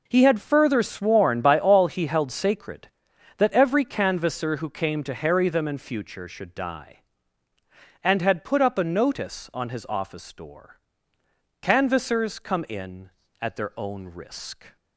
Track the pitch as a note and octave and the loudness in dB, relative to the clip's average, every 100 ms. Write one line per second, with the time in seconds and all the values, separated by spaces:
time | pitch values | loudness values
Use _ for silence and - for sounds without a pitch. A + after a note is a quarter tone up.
0 | _ B3 C4 A3 - D4 D4+ B3+ - - | _ 6 6 4 2 4 4 2 0 -2
1 | G#3 A3 D#3 A#2 C3+ D#3 F#3+ G3 F3 - | 2 4 4 4 4 4 6 6 4 -2
2 | D3+ D#3 C#3 - G3 G#3 - D2+ - _ | -2 -2 -2 -2 -4 -4 -10 -16 -18 _
3 | _ _ - _ G#3 - C4 C#4+ C4+ - | _ _ -20 _ 2 4 4 2 -2 0
4 | G3 F3+ E3 - D#3 D3 D3+ - D#3+ D3+ | 0 0 -2 -4 -4 -4 -6 -4 -4 -2
5 | C#3+ B2 D#3 F3+ F#3 D#3+ D3+ C#3+ - A2 | -6 -4 0 2 0 -2 -4 -8 -8 -8
6 | - - F2+ - F#2 F2+ F2 D#2+ D2+ - | -8 -14 -14 -12 -14 -8 -8 -10 -16 -20
7 | _ _ _ _ _ _ _ _ - _ | _ _ _ _ _ _ _ _ -20 _
8 | F3+ G3 F#3 F3+ - C#4+ C4 B3 E3 F3+ | 0 2 2 0 -2 2 2 0 -2 0
9 | C4+ C4+ F#2 - - B2+ A#2+ A#2+ - G#2 | -2 -2 -10 -10 -12 -8 -6 -8 -6 -6
10 | F#2+ - - - D#2 D2 - - _ _ | -6 -12 -18 -18 -18 -18 -20 -20 _ _
11 | _ _ _ _ _ _ - A#3 C4+ B3+ | _ _ _ _ _ _ 0 2 4 0
12 | - A#3 A3 - - F3+ - G#2 F#2 F#2 | 0 -2 -2 -8 -6 -4 -4 -8 -10 -14
13 | F#2+ _ _ _ A#2 - G#2 - G2+ G2+ | -18 _ _ _ -8 -6 -8 -6 -8 -8
14 | F#2 E2+ - - - - - _ _ | -12 -14 -16 -14 -14 -16 -20 _ _